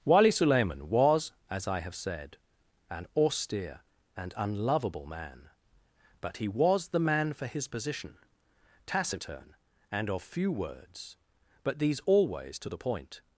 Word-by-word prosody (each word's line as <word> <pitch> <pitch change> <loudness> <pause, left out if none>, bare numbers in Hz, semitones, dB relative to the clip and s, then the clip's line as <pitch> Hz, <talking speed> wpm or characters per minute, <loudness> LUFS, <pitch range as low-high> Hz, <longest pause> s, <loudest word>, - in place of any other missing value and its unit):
Wali 220 +3 +9
Suleiman 120 - +3
was, 150 +6 +5 0.2
as 95 0 -6
I 95 -1 -1
have 90 +1 -10
said, 85 -7 -7 0.5
an 85 +1 -8
austere 140 - 0 0.4
and 90 -1 -8
unlovable 105 - -1
man, 75 -5 -12 0.7
but - - -7
he 110 - -3
was 175 - +3
the 170 - 0
man 155 -2 +2
for 135 - -8
his 135 +2 -4
position: 130 +3 -6 0.7
taciturn - - -4 0.4
and 105 +1 -2
of 95 -2 -3
few 185 +2 -2
words, - - -9 0.5
but - - -2
these 150 -2 +1
always 190 - +3
to - - -8
the - - -8
point. - - -6
120 Hz, 140 wpm, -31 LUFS, 95-155 Hz, 0.7 s, Wali